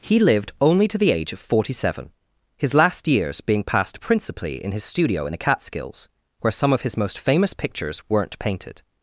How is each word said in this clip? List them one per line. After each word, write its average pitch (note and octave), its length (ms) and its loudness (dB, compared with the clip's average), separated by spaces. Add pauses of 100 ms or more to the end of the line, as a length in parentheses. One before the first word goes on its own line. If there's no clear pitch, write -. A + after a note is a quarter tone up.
He A3 180 2
lived A2+ 400 4
only F3 280 4
to G#3 100 -4
the G3 140 4
age E2 200 -2
of - 80 -12
forty A2+ 340 0
seven, - 360 -4 (480)
his B2+ 160 -2
last E3 340 4
years F2+ 320 0
being G#2+ 240 0
passed - 380 -2
principally - 640 -4
in G2 80 -4
his G#2 120 -4
studio G#2+ 440 0
in D#2 60 -4
the E2+ 60 -6
Catskills, - 720 -4 (300)
where A2+ 120 0
some C#3 220 2
of B2+ 100 0
his A#2+ 140 -2
most G2+ 220 -2
famous F3 340 0
pictures - 560 -6
weren't G#2+ 300 0
painted. - 420 -6 (220)